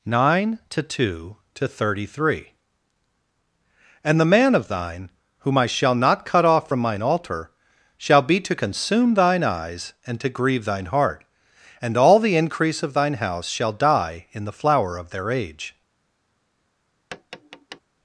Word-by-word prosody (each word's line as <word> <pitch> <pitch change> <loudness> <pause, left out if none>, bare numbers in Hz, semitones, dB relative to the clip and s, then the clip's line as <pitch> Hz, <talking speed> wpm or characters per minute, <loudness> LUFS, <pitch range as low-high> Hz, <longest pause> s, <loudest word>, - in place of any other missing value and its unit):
Nine 155 - +2
to 160 - -3
two 105 - -5 0.2
to 135 - -4
thirty 105 -4 -5
three 155 0 -2 1.5
And 155 +1 +2
the 160 - +5
man 230 +10 +5
of - - 0
thine, 90 0 -8 0.3
whom 135 -1 +1
I 125 - +3
shall 130 +3 +1
not 135 +11 +2
cut 175 -2 +3
off 160 -2 +3
from 140 - -1
mine 115 -3 -3
altar, 150 - -3 0.5
shall 145 -1 +5
be 170 +7 +2
to 185 -1 -4
consume 200 - 0
thine 180 -3 +3
eyes, 85 - -5
and 120 -2 -8
to 135 - -2
grieve 125 -3 -2
thine 95 -3 -5
heart: - - 0 0.6
and 120 -1 -5
all 180 - +8
the 225 -6 +1
increase 160 0 -1
of 165 -4 -5
thine 145 +1 0
house 85 -9 -5
shall 110 - -3
die 95 - 0
in 105 -2 -10
the 105 - -12
flower 135 - +1
of 90 -1 -14
their 95 +3 -6
age. 100 -12 -6
130 Hz, 155 wpm, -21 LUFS, 100-160 Hz, 1.5 s, all